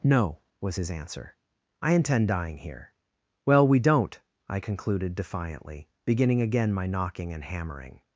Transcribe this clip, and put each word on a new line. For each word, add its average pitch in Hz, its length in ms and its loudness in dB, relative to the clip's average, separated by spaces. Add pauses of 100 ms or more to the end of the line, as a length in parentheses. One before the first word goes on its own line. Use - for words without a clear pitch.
"No," 120 360 4 (200)
was 95 180 -4
his 87 140 -4
answer. 73 460 -10 (460)
"I 156 100 -2
intend 139 380 2
dying 82 300 -4
here." - 340 -14 (520)
"Well, 143 220 6
we 135 140 6
don't," 139 400 2 (260)
I 98 140 -4
concluded 95 560 -4
defiantly, 82 760 -8 (160)
beginning 123 340 2
again 113 320 0
my 92 140 -2
knocking 92 480 -4
and 78 100 -10
hammering. 78 580 -10 (140)